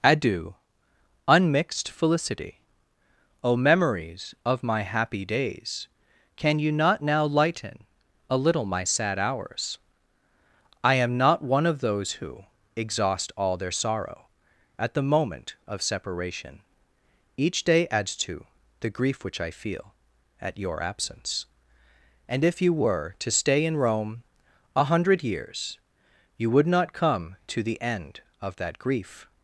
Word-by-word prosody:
Adieu, 110 - +4 0.7
unmixed 160 -2 +5
felicity! 165 0 -1 0.9
O 120 0 +4
memories 120 - +2
of 125 +1 0
my 110 -2 0
happy 110 0 -2
days, - - -3 0.5
can 150 0 +2
you 155 0 +1
not 155 +4 +3
now 150 +1 +3
lighten 150 +3 +1 0.5
a 130 - +3
little 160 +3 +2
my 90 -2 -2
sad 100 +1 +1
hours? 95 - -3 1.0
"I 130 +2 +6
am 125 -1 +2
not 135 +6 +5
one 140 +3 +2
of 165 -4 +1
those 100 -2 -1
who - - -11 0.3
exhaust 105 -4 -1
all 95 -2 -1
their 90 -1 -4
sorrow 110 +1 -3 0.5
at - - -3
the 145 - +1
moment 150 +2 0
of - - -8
separation; 90 -2 -5 0.7
each 160 +7 0
day 170 0 +6
adds 105 -3 -1
to - - -5 0.3
the 115 - -3
grief 130 +5 -2
which - - -6
I - - -4
feel - - -10 0.5
at - - -7
your - - -5
absence - - -3 0.8
and, 125 +4 -2
if 170 +2 +2
you 180 -1 +5
were 95 - 0
to - - -4
stay 140 +6 +4
in 160 -1 -1
Rome 110 -3 -1 0.5
a 145 - +4
hundred 170 +1 +4
years, 110 -5 -5 0.6
you 115 0 0
would 145 +6 +6
not 180 0 +2
come 95 - 0
to 115 - -2
the 115 0 -4
end 110 -11 -5 0.2
of - - -7
that - - -7
grief. 125 -6 -5
125 Hz, 140 wpm, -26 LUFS, 105-155 Hz, 1.0 s, I